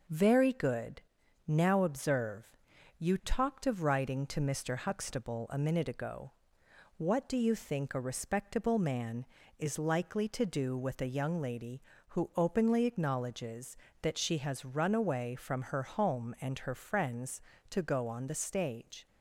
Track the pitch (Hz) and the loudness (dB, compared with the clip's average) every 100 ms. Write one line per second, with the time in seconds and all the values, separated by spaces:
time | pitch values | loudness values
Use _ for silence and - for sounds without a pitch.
0 | - 160 202 254 262 247 139 117 113 - | -8 4 6 8 6 4 0 0 -4 -14
1 | _ _ _ _ - 156 180 196 180 139 | _ _ _ _ 0 4 6 6 4 0
2 | - 135 110 104 - _ _ - - _ | 2 2 2 -6 -16 _ _ -20 -20 _
3 | 165 190 - - 262 - 269 202 156 135 | 0 0 2 2 2 2 -2 0 2 2
4 | 135 131 139 - 139 135 - 127 - 196 | 2 -2 -2 0 0 0 -2 -4 -2 -4
5 | - 135 120 117 117 139 151 170 143 - | -4 -6 -4 -6 -4 -2 0 0 0 -4
6 | 120 117 135 _ _ _ _ - - - | -8 -8 -12 _ _ _ _ -20 -20 -4
7 | 160 247 - 254 226 220 - 143 139 135 | 0 0 0 2 2 0 -2 -2 -2 -2
8 | 127 - - 202 - 233 233 226 160 123 | -4 -6 -2 -2 0 -2 2 2 2 0
9 | 117 117 131 - - - 156 - 156 160 | -2 -6 -10 -18 -20 -6 -4 -2 0 0
10 | 180 214 214 - 214 151 131 127 131 - | 0 -4 -4 -2 -2 0 -2 -2 -4 -4
11 | 131 135 143 175 135 120 117 127 - - | -4 -2 0 0 -2 -4 -8 -12 -14 -20
12 | _ 180 165 - 170 - 226 233 240 196 | _ -4 -2 0 2 4 4 4 2 0
13 | 151 127 123 113 117 117 123 - - _ | 0 0 -4 -6 -10 -10 -14 -16 -20 _
14 | 160 - - 160 143 131 131 139 175 220 | -4 -2 -2 0 -2 -6 -4 0 2 2
15 | 202 127 123 123 - 131 127 143 131 - | 2 0 -2 -8 -4 -4 -2 -4 -2 2
16 | 208 127 117 - 135 131 - 123 - 208 | 2 2 -4 -6 -6 -4 -6 -8 -2 0
17 | 143 120 131 - - - - 202 160 139 | 0 -2 -8 -10 -16 -20 -4 -4 0 0
18 | 120 117 135 156 - 196 160 113 - - | 0 -4 -4 -4 -2 -2 -2 -4 -12 -18
19 | - _ | -20 _